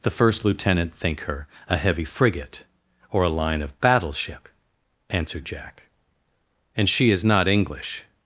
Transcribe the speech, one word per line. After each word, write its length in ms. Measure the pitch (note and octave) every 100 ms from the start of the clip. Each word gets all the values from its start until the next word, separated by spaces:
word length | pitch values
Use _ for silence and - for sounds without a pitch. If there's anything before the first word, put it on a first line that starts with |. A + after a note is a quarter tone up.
"The 80 | A2
first 320 | - A#2 G#2+
lieutenant 520 | G#2+ G2 G2 F2+ E2+
think 260 | - F2 D2+
her 260 | - C#2+ D2+ - -
a 80 | E2+
heavy 280 | F#2+ E2+
frigate, 580 | D#2 - B2 D2 - - _ _ _ _ _
or 120 | G2+
a 60 | F2
line 320 | D#2+ D#2+ D#2
of 180 | C#2+ -
battle 300 | B2 B2 D#2+
ship," 380 | D2 - - _ _ _ _ _ _ _
answered 360 | F#2 D#2+ D2
Jack, 380 | C2+ D2 - - _ _ _ _ _ _ _ _ _
"and 140 | - G2+
she 220 | - B2
is 120 | F#2+
not 240 | A2 G2+ F2+
English." 560 | G2+ F#2+ C2+ - - - _